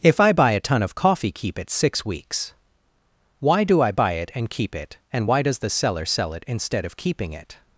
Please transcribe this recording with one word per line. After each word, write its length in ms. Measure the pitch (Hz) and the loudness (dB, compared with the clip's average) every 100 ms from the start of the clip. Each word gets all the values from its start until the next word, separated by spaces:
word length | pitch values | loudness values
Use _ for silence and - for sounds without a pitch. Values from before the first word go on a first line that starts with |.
"If 160 | 165 151 | 6 6
I 140 | 208 | 4
buy 180 | 170 127 | 6 4
a 80 | 104 | 4
ton 240 | - 127 | 2 0
of 120 | 98 | 0
coffee 360 | - 185 185 104 | 2 0 2 -4
keep 260 | - 98 - | -4 -8 -8
it 120 | 85 | -8
six 340 | - 151 - | 0 0 -2
weeks, 500 | 107 85 _ - - _ _ _ _ _ _ _ _ _ | -6 -8 _ -8 -8 _ _ _ _ _ _ _ _ _
why 240 | 139 185 | 0 2
do 180 | 202 180 | 4 4
I 100 | 117 | 4
buy 220 | 101 104 | 2 0
it 180 | 85 85 | 0 -6
and 140 | 127 113 | -6 -6
keep 260 | - 107 | -4 -6
it, 220 | 78 73 - _ | -6 -12 -18 _
and 160 | 127 107 | -4 0
why 160 | 131 | 2
does 160 | 143 123 | 0 -2
the 100 | 110 | -4
seller 360 | - 127 85 | -2 -2 -2
sell 280 | 80 - 85 | -4 -4 -4
it 100 | 82 - | -6 -6
instead 380 | 117 - 110 | -6 -4 -4
of 120 | 85 - | -6 -6
keeping 360 | 185 170 87 | -6 -4 -8
it? 260 | 78 - - _ | -8 -16 -20 _